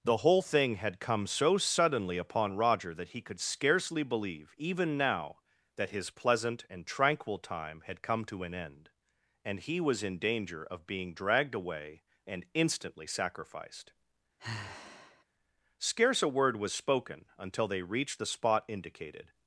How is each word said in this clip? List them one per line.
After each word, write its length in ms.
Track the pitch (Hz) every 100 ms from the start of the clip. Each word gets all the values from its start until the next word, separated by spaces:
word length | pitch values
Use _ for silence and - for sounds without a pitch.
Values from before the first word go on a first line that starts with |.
The 140 | 120 113
whole 240 | 151 185
thing 340 | 185 151 135
had 240 | 101 107 90
come 280 | - 110 101
so 320 | - 147 196
suddenly 580 | - - 170 127 92 90
upon 400 | 87 117 104 95
Roger 380 | 117 107 90
that 140 | 82 87
he 120 | 120
could 180 | - 95
scarcely 600 | - - 139 180 - 160
believe, 540 | 139 117 101 78 76 -
even 400 | 160 185 170 143
now, 400 | 135 95 76 - _ _ _
that 160 | - 98
his 180 | 101 90
pleasant 560 | - 123 117 117 117 -
and 160 | 90 82
tranquil 520 | - 139 151 - 98
time 460 | - 85 78 80 -
had 160 | 92
come 220 | - 113 107
to 180 | 98
an 100 | 87
end, 380 | 90 80 71 78 _ _ _ _ _
and 160 | 107 98
he 220 | - 175
was 200 | 156 113
in 160 | 101 90
danger 460 | 104 113 95 80
of 220 | - 90 -
being 280 | 95 90
dragged 400 | 80 98 120 147
away 500 | 117 87 78 76 80 _ _ -
and 200 | 92 -
instantly 540 | 160 160 - 85 - 78
sacrificed. 840 | - 90 - 78 80 82 - - _ _ _ _ _ 113 110 101 95 - - - _ _ _ _ _ _ _
Scarce 460 | - - 240 247
a 60 | 165
word 280 | 131 135 117
was 160 | 101
spoken 540 | - - 131 - 73 - -
until 300 | 95 - 107
they 160 | 95
reached 360 | 87 117 139 -
the 80 |
spot 380 | 107 - 117 110 -
indicated. 640 | 104 78 - 78 71 - _